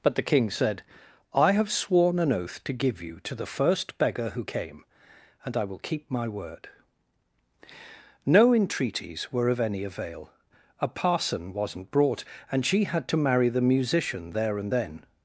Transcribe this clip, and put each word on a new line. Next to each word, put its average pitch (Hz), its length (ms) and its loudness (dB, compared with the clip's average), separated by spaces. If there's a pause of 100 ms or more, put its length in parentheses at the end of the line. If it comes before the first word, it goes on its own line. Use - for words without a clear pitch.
But 139 120 2
the - 80 0
King 123 260 4
said: 107 320 -2 (520)
'I 156 180 6
have 202 200 0
sworn 175 460 2
an 165 140 2
oath 90 320 -2
to 135 100 -6
give 120 280 -2
you 82 180 -10
to - 160 -8
the 107 100 -6
first 160 540 0
beggar 117 320 0
who 117 140 -6
came; 80 420 -8 (600)
and 127 120 -4
I 110 80 0
will 98 140 -8
keep - 300 -6
my 120 200 -2
word.' 90 400 -10 (1600)
No 220 280 8
entreaties 117 800 -2
were 120 160 2
of 123 100 0
any 104 240 -2
avail. 85 480 -8 (480)
A 143 80 0
Parson 98 680 -2
wasn't 98 380 -6
brought, 139 320 2 (280)
and 135 140 0
she 202 200 2
had 156 240 -4
to 165 80 0
marry 127 320 4
the 123 120 0
Musician 127 680 0
there 107 260 -2
and 101 140 -4
then. 98 380 -4 (180)